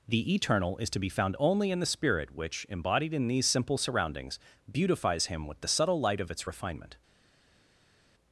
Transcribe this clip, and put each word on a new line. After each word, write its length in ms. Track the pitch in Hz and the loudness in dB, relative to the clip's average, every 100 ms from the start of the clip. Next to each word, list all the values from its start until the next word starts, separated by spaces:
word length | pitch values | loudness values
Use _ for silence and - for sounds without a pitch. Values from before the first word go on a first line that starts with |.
| - | 2
The 260 | 113 - | 2 2
eternal 440 | 185 - 104 90 92 | 0 2 2 2 -2
is 120 | 113 | -4
to 80 | 101 | -2
be 100 | 95 | -2
found 260 | - 95 - | 0 0 2
only 340 | 147 202 202 | 2 4 2
in 80 | 180 | 0
the 60 | 175 | -2
spirit 440 | - 147 87 69 | 0 2 2 -2
which, 360 | 69 80 - - | -6 -6 -6 -6
embodied 440 | 92 90 120 156 | -4 0 2 0
in 140 | 156 120 | 0 0
these 180 | 131 123 | 2 2
simple 320 | 131 123 139 | 2 0 -2
surroundings, 640 | - 120 82 71 65 - - - - | 0 0 0 -2 -8 -12 -16 -20 -6
beautifies 560 | 117 190 156 101 85 - | 0 2 2 2 0 -2
him 200 | 82 76 | -4 -6
with 140 | 76 | -6
the 60 | - | -2
subtle 320 | - 165 175 | 0 2 2
light 220 | 110 101 | 2 0
of 100 | 90 | -4
its 160 | 82 | -6
refinement. 520 | - - 95 78 - - _ _ _ _ _ _ _ _ _ _ _ _ _ | -8 -6 -6 -6 -10 -20 _ _ _ _ _ _ _ _ _ _ _ _ _